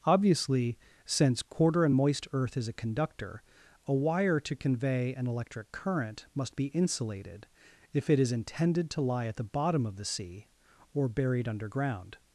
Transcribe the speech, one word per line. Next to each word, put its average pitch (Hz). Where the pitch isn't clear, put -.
Obviously, 151
since 131
quarter 165
and 139
moist 135
earth 131
is 117
a 113
conductor, 113
a 139
wire 160
to -
convey 127
an 123
electric 117
current 127
must 135
be 139
insulated 107
if 147
it 139
is 123
intended 160
to 156
lie 123
at 110
the 120
bottom 143
of 98
the 104
sea 95
or 139
buried 123
underground. 107